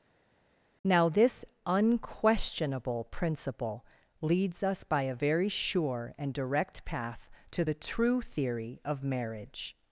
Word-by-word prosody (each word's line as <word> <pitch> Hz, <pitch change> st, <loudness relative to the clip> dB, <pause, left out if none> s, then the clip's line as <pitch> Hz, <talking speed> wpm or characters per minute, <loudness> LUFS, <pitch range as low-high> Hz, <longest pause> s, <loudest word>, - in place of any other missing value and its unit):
Now 175 Hz, -3 st, +6 dB
this 230 Hz, +9 st, +6 dB, 0.2 s
unquestionable 180 Hz, -, +2 dB
principle 130 Hz, -, -3 dB, 0.4 s
leads 175 Hz, +4 st, +1 dB
us 195 Hz, -1 st, +1 dB
by 150 Hz, -3 st, +1 dB
a 130 Hz, -1 st, -2 dB
very 155 Hz, +9 st, +2 dB
sure 140 Hz, -, 0 dB
and 140 Hz, -2 st, -4 dB
direct 145 Hz, +7 st, -2 dB
path 115 Hz, 0 st, -6 dB, 0.2 s
to 170 Hz, -, 0 dB
the 155 Hz, -1 st, 0 dB
true 235 Hz, +10 st, +1 dB
theory 120 Hz, -, -4 dB
of 145 Hz, -2 st, -3 dB
marriage. 120 Hz, -6 st, -5 dB
150 Hz, 115 wpm, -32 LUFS, 125-190 Hz, 0.4 s, Now